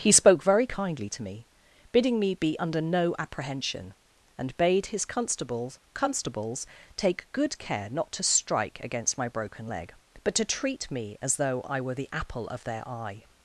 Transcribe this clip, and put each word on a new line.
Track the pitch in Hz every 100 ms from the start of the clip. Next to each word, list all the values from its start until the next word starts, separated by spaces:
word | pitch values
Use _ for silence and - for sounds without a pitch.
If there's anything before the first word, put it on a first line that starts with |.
He | 208
spoke | 196 208 170
very | 190 202
kindly | 254 - 196 143 104
to | -
me, | 98 107 - _ _ _ -
bidding | - 254 233
me | 196
be | 185 160 156
under | 165 160
no | 160 175 170 170
apprehension; | 160 - 139 135 - - 92 - _ _ _ -
and | 131 -
bade | 175 185 190
his | 202
constables | - - 240 - 131 120 123 - _
constables | - - - 147 117 110 127 - - - -
take | 190 180 -
good | - 294 -
care | - 117 101
not | 143 -
to | -
strike | - - - 143 107 -
against | 117 120 107 -
my | 120
broken | 113 107 - 113
leg, | 98 85 - _ - -
but | -
to |
treat | 220 - 269 262 -
me | 131 104 104
as | 135 -
though | 139 127
I | - 135
were | 127 127
the | 135
apple | 156 - 123 104
of | 123 -
their | 113 120
eye. | 120 110 104 - _